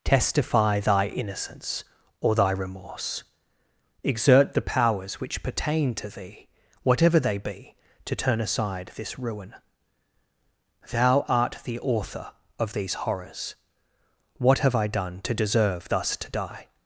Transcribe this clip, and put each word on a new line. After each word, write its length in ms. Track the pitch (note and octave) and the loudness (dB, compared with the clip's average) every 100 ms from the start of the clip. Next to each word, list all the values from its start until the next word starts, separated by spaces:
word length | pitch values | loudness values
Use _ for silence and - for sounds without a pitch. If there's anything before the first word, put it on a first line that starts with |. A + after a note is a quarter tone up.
Testify 760 | - C3+ - - C3 A2+ G#2+ G#2 | 4 4 4 0 2 2 4 2
thy 300 | G2+ G2 G2+ | 2 2 2
innocence 720 | - G2+ F#2+ - - - - - _ _ _ | -4 -6 -8 -10 -10 -10 -10 -12 _ _ _
or 120 | A2 | 2
thy 160 | A2 F#2+ | 4 2
remorse; 720 | F#2+ F#2 F#2+ F#2 - - - - _ _ _ _ _ _ _ | 2 -6 -8 -12 -10 -8 -10 -12 _ _ _ _ _ _ _
exert 500 | D#3+ A2+ - C3 C#3 | -4 2 6 8 6
the 80 | - | 0
powers 580 | - - A#2+ G2+ G2 - | 0 2 2 2 -6 -10
which 240 | - - | -8 -6
pertain 500 | - - - D#3+ C#3 | -6 -4 -2 0 0
to 160 | A2+ G#2 | -2 -8
thee, 400 | - F#2 - _ _ _ _ | -10 -14 -16 _ _ _ _
whatever 380 | C3 B2 E3 D#3+ | 2 6 6 6
they 180 | B2 G#2 | 2 -2
be, 380 | G#2 F#2+ - _ _ _ | -4 -8 -16 _ _ _
to 100 | - | -6
turn 260 | A2+ - A2+ | -2 0 0
aside 500 | G#2+ - G#2 F#2 F#2 | -2 -2 -2 -4 -8
this 240 | - G#2+ - | -10 -10 -8
ruin. 340 | B2 G#2+ F#2 - _ _ _ _ _ _ _ _ _ _ _ _ - | -8 -8 -12 -18 _ _ _ _ _ _ _ _ _ _ _ _ -6
Thou 320 | A#2 B2 C3+ - | 0 4 4 2
art 320 | B2 A#2+ - | 0 0 -4
the 140 | - A#2 | -8 -6
author 540 | C3+ A#2 G2 - - _ _ - | 0 -2 -2 -8 -12 _ _ -6
of 160 | G#2+ | -4
these 220 | A2 F#2+ | -2 -4
horrors! 580 | - - F#2+ F2+ - - - _ _ _ _ _ _ _ _ | -4 -4 -4 -8 -10 -12 -12 _ _ _ _ _ _ _ _
What 220 | B2 C3+ | 2 4
have 140 | C#3 | 2
I 140 | A#2 G#2+ | 2 0
done 340 | G#2 F#2 F#2+ | -2 -4 -8
to 140 | - | -6
deserve 540 | A2 G#2+ A2+ G#2 F2 - | -2 2 2 2 0 -2
thus 280 | F#2+ - - | -2 -2 -6
to 140 | - | -6
die? 360 | A2 F#2 - - _ | -6 -6 -10 -18 _